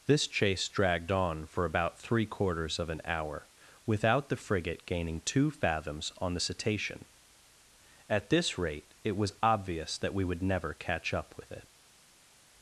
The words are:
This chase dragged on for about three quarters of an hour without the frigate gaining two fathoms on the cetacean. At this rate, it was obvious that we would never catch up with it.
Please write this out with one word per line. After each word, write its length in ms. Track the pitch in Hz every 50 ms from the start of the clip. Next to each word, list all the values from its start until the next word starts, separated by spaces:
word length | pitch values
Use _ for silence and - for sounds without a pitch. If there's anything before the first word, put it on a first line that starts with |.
| _
This 180 | - 143 151 -
chase 420 | - - - 113 101 92 85 -
dragged 440 | - - - 101 90 87 85 85 85
on 340 | 98 95 92 87 80 78 78
for 220 | - - 92 90
about 340 | 82 78 90 85 85 - -
three 260 | - - 120 113 107
quarters 540 | 104 - - 104 92 85 82 82 76 - -
of 100 | 85 78
an 120 | 80 78 -
hour 460 | 80 85 80 78 76 73 76 - - - - - - - - -
without 440 | - 107 98 - 113 117 139 143 -
the 80 | 127
frigate 480 | - - - 107 92 82 90 80 - -
gaining 340 | - 90 87 85 82 80 80
two 300 | - - - 135 143 156
fathoms 640 | 151 - - 87 80 78 73 78 73 78 78 - - -
on 160 | 95 90 87
the 60 | 80
cetacean. 680 | - - 90 - - 110 107 98 - - - - - - - - - - - - - - - - - - - - - - - - -
At 220 | - 107 101 - -
this 300 | 151 165 175 - - -
rate, 340 | 90 78 76 73 - - - - -
it 140 | 110 98
was 220 | 98 107 95 - -
obvious 560 | - 113 113 104 95 95 85 80 78 - -
that 160 | - - 85 82
we 100 | 98 95
would 200 | 87 90 82 95
never 320 | 95 95 90 - 76 76
catch 400 | - - - 85 82 - - -
up 200 | 85 78 - -
with 160 | - - -
it. 160 | - - - - - - - - - - - - - - - - - - - - - -